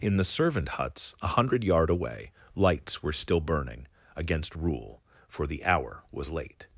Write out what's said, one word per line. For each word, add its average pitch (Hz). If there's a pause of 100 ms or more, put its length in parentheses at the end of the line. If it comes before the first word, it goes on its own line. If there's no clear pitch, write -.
In 101
the 95
servant' 139
huts, -
a -
hundred 120
yard 82
away, 58 (240)
lights 90
were 76
still -
burning, 69 (280)
against 82
rule, 62 (260)
for -
the 73
hour 73
was -
late. - (120)